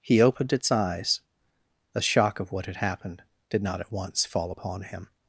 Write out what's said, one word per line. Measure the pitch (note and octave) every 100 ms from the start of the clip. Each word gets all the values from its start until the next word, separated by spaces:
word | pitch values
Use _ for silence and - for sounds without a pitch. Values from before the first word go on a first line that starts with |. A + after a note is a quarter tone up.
He | - A2+
opened | B2 - C3
its | C3+ -
eyes. | A#2 F#2+ F2 G#2 - _ _ _ _ _ _ _
The | -
shock | - B2 G#2 -
of | F#2
what | F#2+
had | F#2 F2+
happened | G2+ F2+ F#2 E2+ _ _ _
did | G#2+
not | G2+ F#2
at | -
once | G#2 F#2 -
fall | - F#2 E2+
upon | F2 G2 F#2
him. | F#2 F2+ F#2+ _